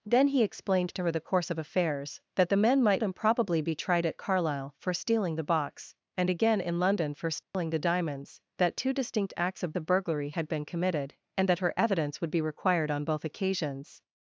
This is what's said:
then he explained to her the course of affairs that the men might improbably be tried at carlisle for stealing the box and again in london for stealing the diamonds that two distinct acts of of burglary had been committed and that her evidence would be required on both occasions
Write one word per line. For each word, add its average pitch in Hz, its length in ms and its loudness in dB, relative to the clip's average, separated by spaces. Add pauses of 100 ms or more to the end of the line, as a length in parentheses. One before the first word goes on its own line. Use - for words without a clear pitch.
then 247 240 4
he 269 120 4
explained 185 540 0
to 185 80 -4
her 170 80 2
the 156 100 -2
course 180 300 -2
of 160 80 -2
affairs 151 600 -2 (140)
that 180 140 4
the 202 80 4
men 240 240 4
might 208 220 4
improbably 196 580 2
be 156 140 -2
tried 175 320 0
at 156 100 -2
carlisle 151 640 -2
for 180 160 -2
stealing 208 400 0
the 156 100 -4
box 151 500 -4 (220)
and 185 140 2
again 208 300 2
in 170 180 -2
london 175 360 0
for 165 160 -4
stealing 165 400 -6
the 160 80 0
diamonds 151 640 -4 (180)
that 180 180 2
two 262 160 -2
distinct 226 440 -2
acts 180 260 -4
of 160 120 -4
of 160 120 -4
burglary 165 440 0
had 156 200 -4
been 151 180 -4
committed 165 500 -4 (200)
and 190 140 0
that 175 100 2
her 180 160 -2
evidence 175 460 0
would 160 80 -2
be 165 120 0
required 156 480 0
on 147 140 -2
both 156 220 -2
occasions 156 760 -4 (180)